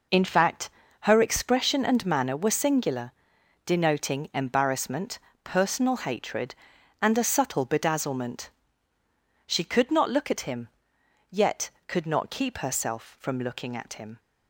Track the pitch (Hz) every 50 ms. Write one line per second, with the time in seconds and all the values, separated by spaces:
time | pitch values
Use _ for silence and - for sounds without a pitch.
0 | _ _ - 185 185 - - 180 165 160 - _ - - _ - _ _ _ _
1 | - - 220 226 226 - - - - - 247 262 - - - 277 240 - 254 226
2 | 185 185 160 139 127 131 131 147 190 220 - - - 285 285 254 226 165 131 123
3 | 120 123 _ _ _ _ _ _ _ _ _ _ _ - 175 175 170 156 151 143
4 | - - 139 139 156 - - 135 135 123 - 135 139 135 131 - - - 131 151
5 | 196 240 - - _ _ _ _ _ - - 185 196 190 - - 254 254 254 -
6 | - 151 120 - - - - 110 123 135 - _ - - _ _ _ _ _ _
7 | 202 214 226 240 226 - - - 269 - - 151 131 - 156 147 - 165 160 151
8 | - 147 135 127 123 120 127 - - - _ _ _ _ _ _ _ _ _ _
9 | _ _ _ _ _ _ _ _ _ - - - 165 _ - 233 254 - 311 320
10 | - - 240 285 - - - - - - 127 120 120 - _ _ _ _ _ _
11 | _ _ _ _ _ _ 185 196 208 165 - - - - _ _ _ - - 180
12 | 156 160 156 139 - - - - 277 254 _ - - 131 - - - 123 113 113
13 | - - - _ - 139 131 127 123 123 120 - - 123 120 117 - - - -
14 | 113 107 117 - _ _ _ _ _